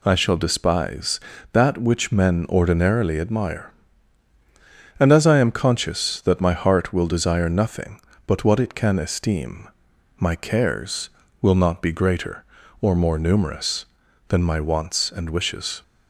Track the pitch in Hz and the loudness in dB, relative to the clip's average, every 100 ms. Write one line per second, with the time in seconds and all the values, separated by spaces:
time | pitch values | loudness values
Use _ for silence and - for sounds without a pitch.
0 | 101 92 - 87 82 - 90 85 65 - | 0 0 0 -2 -2 -2 0 -2 -4 -8
1 | - - - - - 113 135 - 117 117 | -8 -10 -12 -20 -2 2 2 0 -2 0
2 | - 107 92 85 82 92 87 85 90 117 | 0 2 2 2 0 2 2 2 2 2
3 | 92 78 104 110 95 - - _ _ _ | -2 -4 -4 -4 -6 -8 -14 _ _ _
4 | _ _ _ _ _ _ _ - - - | _ _ _ _ _ _ _ -20 -20 2
5 | 139 151 156 147 117 - 131 120 - - | 6 6 6 6 4 2 0 0 -2 -6
6 | - - - 90 90 85 95 95 - 92 | -6 -2 0 2 2 2 2 2 2 -2
7 | 85 87 90 85 85 87 110 - - - | 0 0 0 0 0 0 -2 -4 -14 -16
8 | _ - - 98 107 107 127 - 107 95 | _ -20 -2 0 2 2 0 -2 0 0
9 | 78 - 113 92 62 - - _ _ _ | -4 -6 -4 -4 -6 -14 -20 _ _ _
10 | _ _ 90 85 - 110 110 53 90 - | _ _ -2 -2 -2 -2 0 -2 -8 -10
11 | - _ _ _ 101 92 90 82 85 82 | -12 _ _ _ 2 4 2 0 -4 0
12 | 92 87 - - _ - - - 104 87 | -2 -2 -6 -14 _ -20 -20 -4 0 2
13 | 85 80 82 104 82 - - - - _ | 2 0 2 2 0 -6 -6 -8 -12 _
14 | _ _ _ 90 85 80 76 80 78 - | _ _ _ 0 0 0 -2 -4 -4 -6
15 | - - 82 85 - - - - _ _ | -6 -6 -6 -4 -6 -8 -12 -12 _ _